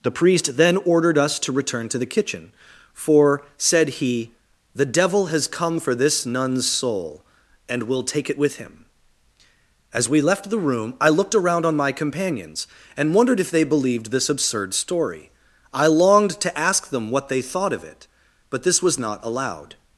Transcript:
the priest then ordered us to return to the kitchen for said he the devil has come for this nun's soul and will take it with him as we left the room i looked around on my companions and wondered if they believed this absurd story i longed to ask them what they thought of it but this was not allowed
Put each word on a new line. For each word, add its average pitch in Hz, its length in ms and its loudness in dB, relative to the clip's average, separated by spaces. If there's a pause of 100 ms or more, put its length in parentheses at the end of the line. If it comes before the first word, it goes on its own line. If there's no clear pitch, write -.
the 123 80 0
priest 170 460 2
then 175 200 4
ordered 170 400 2
us 147 220 0
to - 120 -4
return 127 380 -4
to 123 80 -4
the 120 80 -2
kitchen 101 460 -6 (420)
for 147 500 4 (140)
said 160 320 2
he 123 440 -4 (420)
the 135 100 0
devil 180 420 2
has 151 200 -2
come 165 320 -4
for 131 140 -2
this 135 320 0
nun's 127 400 -2
soul 95 580 -4 (460)
and 123 140 -4
will 127 200 -4
take 143 260 -4
it 131 80 -4
with 143 180 0
him - 300 -18 (1040)
as 120 160 -2
we 151 140 4
left 190 300 0
the 226 80 -2
room 127 420 -2
i 151 80 6
looked 190 260 2
around 170 300 2
on 160 100 2
my 139 180 0
companions 139 760 -6 (280)
and 151 200 0
wondered 240 260 4
if 175 100 -4
they 160 120 2
believed 127 480 0
this 127 180 -2
absurd 107 460 -4
story 110 560 -4 (420)
i 143 140 2
longed 185 540 6
to 180 160 -4
ask 175 340 -2
them 113 180 -4
what 135 200 -2
they 131 120 0
thought 185 320 -4
of 90 120 -8
it - 220 -20 (440)
but 135 120 -6
this 180 180 2
was 175 180 0
not 110 260 -6
allowed 113 500 -8 (240)